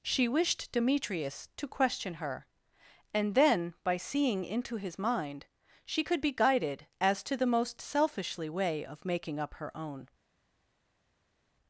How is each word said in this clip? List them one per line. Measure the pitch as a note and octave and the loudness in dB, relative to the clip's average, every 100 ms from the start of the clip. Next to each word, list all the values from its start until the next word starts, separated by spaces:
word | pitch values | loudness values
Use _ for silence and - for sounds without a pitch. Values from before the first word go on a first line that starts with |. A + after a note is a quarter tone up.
She | - - A#3+ | -2 0 2
wished | C#4 E4+ - - | 2 2 -2 -2
Demetrius | A#3+ A#3 C#4 - F3+ C#3 - - - | 0 2 2 0 -4 -4 -6 -16 -8
to | C4+ | -8
question | - C4 - F#3+ | 0 0 0 -8
her, | D#3+ D3+ C3 - _ _ _ - - _ | -4 -4 -6 -10 _ _ _ -20 -20 _
and | G#3+ G#3 | 0 2
then, | G#3 D4+ G3 E3+ - | 6 6 4 0 -2
by | F#3 F3+ | -2 -2
seeing | - C#4+ C#4 G3 | 0 2 2 2
into | F#3 A#3 A#3+ A3+ | -2 -4 -4 -6
his | F#3 D#3+ | -6 -2
mind, | G#3 A#3 D3 C#3+ - _ _ _ | -2 0 -4 -8 -14 _ _ _
she | - - | -4 -4
could | D4+ E4+ | 0 0
be | D4 | 0
guided | B3+ C4+ C4 D#3 C#3 - _ | 4 4 4 0 -4 -10 _
as | F#3+ G3 | 2 2
to | - | -2
the | B3+ B3 | 0 2
most | A#3 A#3+ - | 2 0 -6
selfishly | - C#4+ D4+ - F3 - D#3 | -4 2 2 0 -8 -6 -6
way | E3 F#3 D#3 | 0 0 0
of | - D3 | -6 -6
making | F#3 F3 - D3+ | -2 -2 -2 -4
up | D3 | -4
her | - D3+ | -6 -8
own. | - D#3 C#3 C3 _ _ _ _ _ _ _ _ _ _ _ _ _ _ _ | -6 -8 -8 -14 _ _ _ _ _ _ _ _ _ _ _ _ _ _ _